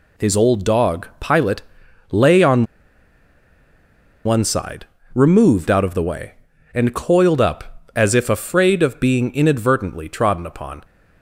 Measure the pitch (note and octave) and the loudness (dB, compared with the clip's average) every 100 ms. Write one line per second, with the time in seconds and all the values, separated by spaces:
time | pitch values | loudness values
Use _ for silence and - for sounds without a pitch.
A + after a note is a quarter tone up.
0 | _ _ G#2+ G2 A#2+ A#2 F#2 A2+ A2 E2+ | _ _ -2 0 0 0 0 0 0 -4
1 | - - - D#3+ G#2+ G#2+ - - - - | -12 -16 -2 0 0 -4 -10 -20 -20 -20
2 | _ G2 C3+ F#3 D#3+ B2+ A2+ _ _ _ | _ 0 2 4 4 2 -2 _ _ _
3 | _ _ _ _ _ _ _ _ _ _ | _ _ _ _ _ _ _ _ _ _
4 | _ _ A2+ A2+ G#2+ - E2+ - - _ | _ _ -2 0 0 -4 -8 -16 -20 _
5 | _ B2 C#3+ F#3+ G#3+ G2+ D#2+ G2 G2 F#2 | _ 2 4 6 4 4 2 0 0 -4
6 | E2+ D#2 - _ _ _ _ B2 A#2+ - | -6 -8 -14 _ _ _ _ -4 -2 -4
7 | - F3 F3+ D3+ G2+ D#2 - - - - | 0 2 2 2 0 -2 -14 -20 -10 -2
8 | G#2+ A#2+ A#2+ G#2+ - F3+ F#3 F#3+ D3 - | 2 2 0 -4 -2 0 2 2 -2 0
9 | C3 B2+ A#2+ C#3+ D#3 C#3 A2 C3 F2+ E2 | -2 0 -2 0 0 2 0 -2 -4 -10
10 | D#2 - A2 F2+ E2+ - C#2 D2 - _ | -14 -2 -2 -2 -8 -14 -14 -16 -20 _
11 | _ _ | _ _